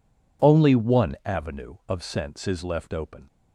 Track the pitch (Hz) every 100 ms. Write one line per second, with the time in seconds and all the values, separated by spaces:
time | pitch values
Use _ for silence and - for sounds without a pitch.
0 | _ _ _ _ 143 156 151 127 110 123
1 | 92 67 - 95 80 69 60 - - 95
2 | - 101 82 - 104 90 90 82 - 82
3 | 78 78 73 _ _